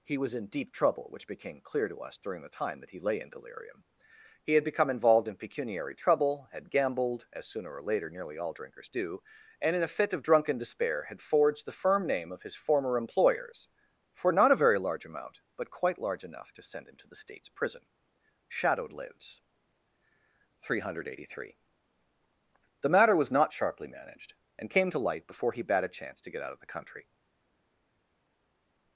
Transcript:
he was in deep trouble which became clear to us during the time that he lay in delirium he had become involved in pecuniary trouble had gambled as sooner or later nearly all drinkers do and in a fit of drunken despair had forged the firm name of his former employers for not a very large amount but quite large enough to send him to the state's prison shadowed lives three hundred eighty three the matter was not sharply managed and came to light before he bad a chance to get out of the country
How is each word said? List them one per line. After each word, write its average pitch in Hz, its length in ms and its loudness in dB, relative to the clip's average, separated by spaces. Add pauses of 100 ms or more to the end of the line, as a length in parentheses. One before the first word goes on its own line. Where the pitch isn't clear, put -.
he 147 140 -4
was 135 160 -2
in 110 140 -6
deep 139 240 -6
trouble - 380 0
which - 180 -14
became 82 340 -10
clear 127 260 0
to 82 140 -8
us 64 160 -10
during 92 240 -8
the 71 80 -16
time 82 300 -6
that 67 100 -18
he 92 100 -12
lay 101 220 0
in - 80 -12
delirium - 540 -16 (600)
he 151 100 0
had 151 100 6
become 151 260 2
involved 113 380 6
in 101 80 -8
pecuniary 101 580 -6
trouble 143 580 2
had - 200 -12
gambled 127 600 0
as 78 160 -10
sooner 92 240 -6
or 71 120 -10
later 92 260 0
nearly 80 300 -8
all 82 140 -4
drinkers 67 360 -14
do 95 320 -4 (400)
and 165 140 2
in 175 80 0
a 165 40 -2
fit 208 260 0
of 147 100 -6
drunken 151 340 4
despair 82 460 -2
had 98 180 -12
forged 147 440 2
the 131 60 -8
firm 190 360 0
name 87 240 -2
of 92 100 -10
his 101 140 -10
former 135 420 2
employers 117 720 2 (420)
for - 200 2
not 214 200 6
a 277 40 8
very 127 240 6
large 87 260 -2
amount 76 360 -12 (140)
but 120 140 -6
quite - 300 0
large 95 240 -2
enough 73 300 -14
to - 100 -12
send 73 240 -8
him 69 80 -20
to - 120 -20
the - 80 -18
state's - 340 -10
prison - 340 -6 (640)
shadowed 95 460 -2
lives - 480 -12 (1160)
three 120 200 -4
hundred 82 280 -6
eighty 69 280 -14
three 55 220 -14 (1200)
the 139 80 0
matter 202 260 8
was 143 160 2
not 139 220 4
sharply 85 340 -2
managed - 460 -18 (240)
and 104 140 -10
came 185 180 4
to 160 100 -2
light 82 280 -2
before - 240 -2
he 120 100 -8
bad 95 220 2
a 92 40 -4
chance - 340 -12
to 90 100 -14
get 80 100 -8
out 67 120 -8
of 69 60 -16
the - 120 -18
country - 360 -12 (1900)